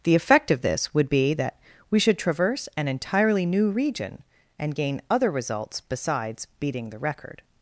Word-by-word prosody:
The 165 0 +5
effect 270 - +6
of 155 -6 +2
this - - -1
would 150 -2 +2
be 140 +1 +3
that - - -3 0.3
we 215 - +4
should 215 -2 +4
traverse 180 - 0
an 150 -2 -2
entirely 195 +9 +2
new 200 +4 +2
region, 255 +5 -3 0.3
and 150 0 -4
gain 140 -2 -3
other 240 +1 +3
results 115 - -5
besides 125 -4 -4
beating 125 -6 -5
the 110 - -14
record. 150 +3 -7
150 Hz, 175 wpm, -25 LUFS, 135-205 Hz, 0.3 s, effect